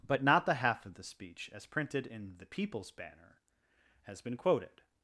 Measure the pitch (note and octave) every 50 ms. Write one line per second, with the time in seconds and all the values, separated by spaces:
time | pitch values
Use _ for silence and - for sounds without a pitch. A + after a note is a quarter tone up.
0 | - - C#3 C3 C3+ C#3 D3 F3 - - D#3 B2+ B2+ A#2+ A2 - - G2+ E2+ -
1 | F#2 - - _ G2+ F2 E2 - - - - G#2 - - - D3+ D3 - - C#3
2 | B2+ B2+ A2+ A2 G#2 F#2+ F2+ F2 F#2 _ - - G#3 G3+ - G#2+ F#2 - _ -
3 | F2 D#2+ D2+ D#2 E2+ - _ _ _ _ _ _ _ _ _ _ _ _ _ _
4 | _ - G2+ - _ A#2+ B2 A#2+ - F3+ F3 D#3 F2 - _ - _ _ _ _